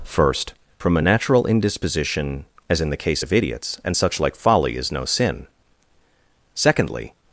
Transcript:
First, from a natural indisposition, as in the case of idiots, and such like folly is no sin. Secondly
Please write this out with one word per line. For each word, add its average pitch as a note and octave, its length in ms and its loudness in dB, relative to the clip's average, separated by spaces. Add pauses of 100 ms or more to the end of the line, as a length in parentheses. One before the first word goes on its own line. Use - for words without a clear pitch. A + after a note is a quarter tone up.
First, - 500 0 (240)
from F2 200 2
a D#2 40 4
natural A2+ 460 4
indisposition, E2 1000 -2 (240)
as E2 120 0
in D#2 80 0
the C#2+ 80 -4
case D#2 260 -2
of D2+ 120 -4
idiots, D#2 520 -2
and F2+ 120 -2
such - 260 0
like C#2+ 160 0
folly D#2 400 2
is B1+ 160 -6
no C2+ 120 -6
sin. C2 420 -2 (1080)
Secondly A#1+ 600 0 (200)